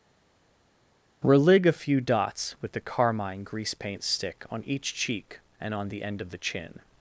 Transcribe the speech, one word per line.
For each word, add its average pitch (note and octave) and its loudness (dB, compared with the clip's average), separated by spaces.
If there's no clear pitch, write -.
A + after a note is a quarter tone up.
Relig D3+ 8
a E3+ 8
few C#3+ 0
dots A2 -2
with - -8
the A#2 -6
carmine G2+ 0
grease G#2+ -6
paint G2 -8
stick - -4
on A2+ -8
each C#3 -4
cheek - -6
and G#2+ -6
on G2+ -4
the G#2 -8
end G#2 -6
of F2+ -8
the F2+ -10
chin. - -8